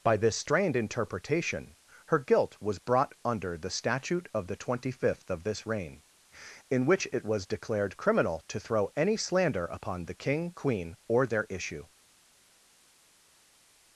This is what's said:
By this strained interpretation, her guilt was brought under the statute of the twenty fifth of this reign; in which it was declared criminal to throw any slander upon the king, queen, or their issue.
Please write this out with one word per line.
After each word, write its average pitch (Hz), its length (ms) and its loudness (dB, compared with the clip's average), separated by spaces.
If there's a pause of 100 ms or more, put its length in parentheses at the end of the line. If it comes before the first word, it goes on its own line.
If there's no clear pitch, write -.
By 113 140 6
this 107 180 4
strained 160 440 2
interpretation, 107 960 -2 (300)
her 160 140 4
guilt 156 420 2
was 101 180 -2
brought 127 360 2 (100)
under 92 320 -2
the 87 120 -6
statute 135 640 -2
of 95 140 -2
the 98 80 -4
twenty 123 360 -4
fifth - 380 0
of 87 140 -4
this 104 220 -4
reign; 85 380 -6 (680)
in 127 160 2
which 170 260 4
it 120 140 -2
was 104 200 0
declared 101 520 -2
criminal 127 500 2
to 110 140 -6
throw 104 340 0
any 202 220 2
slander 143 480 0
upon 90 400 -6
the 90 100 -8
king, 170 380 -2
queen, 95 420 -2 (140)
or 123 160 4
their 107 240 0
issue. 87 380 -8 (2000)